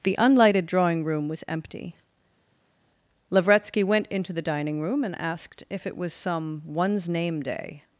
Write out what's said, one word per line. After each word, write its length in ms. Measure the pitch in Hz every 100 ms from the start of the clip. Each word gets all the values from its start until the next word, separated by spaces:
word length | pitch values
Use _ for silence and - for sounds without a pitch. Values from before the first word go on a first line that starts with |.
The 120 | - -
unlighted 480 | 247 262 220 196
drawing 380 | 170 185 180 165
room 240 | 156 156 147
was 160 | 160 -
empty. 480 | 165 - - 175 - _ _ _ _ _ _ _ _ _ _ _ _ _
Lavretsky 520 | 190 180 208 - 214
went 240 | 190 214 -
into 220 | 190 185
the 100 | 165
dining 360 | 165 147 151 151
room 240 | 156 277
and 160 | 233 -
asked 440 | 165 170 - - -
if 160 | 190 180
it 100 | -
was 160 | 175
some 480 | - 185 165 160 156
one's 440 | 156 156 190 202 170
name 320 | 170 170 160
day. 420 | 131 92 - 147 _